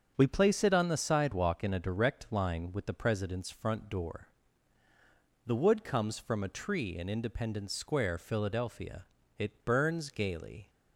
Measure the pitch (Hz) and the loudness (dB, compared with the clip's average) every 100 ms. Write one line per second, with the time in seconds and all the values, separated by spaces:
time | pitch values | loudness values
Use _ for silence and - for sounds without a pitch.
0 | _ - 135 - 196 196 208 185 175 151 | _ 4 4 6 4 6 4 4 2 0
1 | - 156 147 98 87 85 101 95 95 92 | 2 2 2 2 2 2 -2 -2 -2 0
2 | 123 - - 104 92 82 87 98 - 90 | 0 0 -4 0 0 -2 -4 -6 -6 -2
3 | 120 101 92 92 - - 113 110 107 98 | 0 0 -2 -6 -8 -6 -4 -4 -4 -4
4 | 82 - - _ _ _ _ _ _ _ | -4 -8 -16 _ _ _ _ _ _ _
5 | _ _ _ _ 117 117 180 220 - 123 | _ _ _ _ -2 2 4 2 0 0
6 | 107 - - 107 95 - - 196 104 87 | 0 -4 -4 -4 -4 -6 -4 -4 -4 -4
7 | 90 110 113 - 113 104 98 - - 147 | -4 -4 -4 -4 -4 -4 -6 -8 -2 0
8 | 101 85 - 110 104 113 120 - 87 - | 0 -2 -2 -2 0 -2 -4 -8 -12 -12
9 | - _ _ - 104 _ - 123 156 165 | -16 _ _ -6 -6 _ 0 2 2 -2
10 | 147 - 101 85 53 62 95 _ _ | -6 -2 -2 -2 -10 -14 -18 _ _